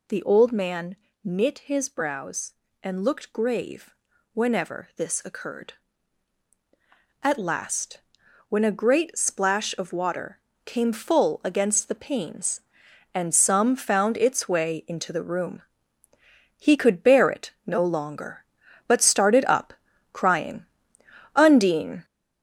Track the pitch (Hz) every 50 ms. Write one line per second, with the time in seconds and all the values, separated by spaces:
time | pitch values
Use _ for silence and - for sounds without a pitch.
0 | _ _ 220 180 - - 202 214 240 240 240 208 185 180 180 170 170 175 190 _
1 | _ _ _ _ _ 175 175 190 220 285 285 - _ - 285 277 262 - _ -
2 | 160 147 139 139 139 185 - - - - _ _ _ _ _ _ - 190 185 185
3 | 190 254 302 - - _ _ - 220 247 240 190 92 69 - - - _ _ _
4 | _ _ _ _ _ _ _ 220 233 247 226 190 160 - - - - _ _ -
5 | 165 165 - - - 185 - - - 160 - 65 - - - _ _ _ _ _
6 | _ _ _ _ _ _ _ _ _ _ _ _ _ _ _ _ _ _ _ _
7 | _ _ _ _ - 277 294 - 190 175 156 - 95 - - - - _ - -
8 | _ _ _ _ _ _ _ _ _ _ 208 208 220 220 190 208 214 233 262 320
9 | 330 - - - - - - - 190 190 196 214 214 - - - 190 175 180 175
10 | 180 180 165 - - - 196 _ _ _ _ _ _ - - 240 233 233 220 -
11 | - - 330 302 220 156 151 - - 190 180 202 196 208 208 - - _ 214 _
12 | - - 294 240 - - - - - - - - _ _ _ _ _ - - _
13 | _ _ _ 185 175 170 160 - - - 196 196 214 247 262 254 - - 208 196
14 | 196 220 226 - - 254 262 - - - 180 165 160 165 160 156 _ - 170 160
15 | - - 160 165 - - 175 180 180 - - - _ _ _ _ _ _ _ _
16 | _ _ _ _ _ _ _ _ _ _ _ _ - 294 302 277 - 247 185 170
17 | _ 247 269 262 202 156 - - - - _ _ _ - 170 165 175 175 165 156
18 | 147 151 147 - - - - - _ _ _ _ _ - - _ _ - 233 233
19 | - - - - 196 202 214 269 - - - - - _ - _ _ _ _ _
20 | _ _ - - - 185 180 156 - - - - - _ _ _ _ _ _ _
21 | _ _ - - - _ _ 285 311 311 294 247 202 185 165 156 - 85 - 180
22 | - _ _ _ _ _ _ _